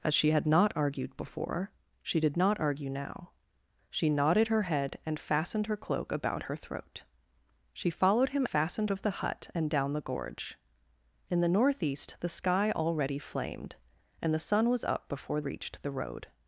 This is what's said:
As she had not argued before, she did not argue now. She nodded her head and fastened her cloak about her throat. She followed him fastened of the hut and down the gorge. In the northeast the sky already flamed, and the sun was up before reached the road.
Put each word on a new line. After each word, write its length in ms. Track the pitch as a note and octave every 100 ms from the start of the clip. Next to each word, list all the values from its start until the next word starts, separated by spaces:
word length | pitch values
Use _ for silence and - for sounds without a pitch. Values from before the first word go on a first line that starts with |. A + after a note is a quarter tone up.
As 100 | D3+
she 180 | - D3+
had 160 | D#3 D#3
not 260 | D#3+ G#3
argued 400 | D#3+ C#3+ C#3 C3
before, 560 | - - - - - G3 _ _ _
she 180 | - E3
did 160 | D#3
not 240 | D3+ F#3+ G#3
argue 300 | D3+ C#3+ C#3
now. 420 | C3+ C#3 - F3 _ _ _ _ _ _
She 200 | - D#3
nodded 380 | D3 C#3+ F#3+ A3+
her 160 | A3
head 340 | F3+ D3+ C#3 -
and 140 | - D#3
fastened 480 | - D3+ E3 G#3 G#3+
her 100 | G#3
cloak 340 | - C3+ -
about 320 | D3 - -
her 120 | -
throat. 480 | D3+ - - - - - _ _ _ _ _ _
She 160 | - F3+
followed 400 | - F#3 A3 C4+
him 160 | C#4
fastened 480 | C4 D3+ D#3+ - G#3+
of 120 | G3
the 200 | G#3 -
hut 260 | - - -
and 160 | E3+ D#3
down 220 | D3+ C#3
the 80 | D3
gorge. 560 | - B2+ A#1+ - - - _ _ _ _ _ _ _
In 120 | F3
the 60 | E3+
northeast 680 | F#3 C4+ C4+ D3+ C3+ - -
the 100 | F3
sky 420 | - F#3 F3+ G#3+
already 460 | - D#3+ D#3+ C3+ C#3
flamed, 580 | - C#3 B2 - - - _ _ _ _
and 120 | D#3
the 60 | D#3
sun 300 | - G#3 A#3
was 140 | B3
up 240 | - - _
before 340 | C#3+ - D3+
reached 440 | D3 - - -
the 80 | C#3+
road. 380 | C3+ B1+ A#1 - _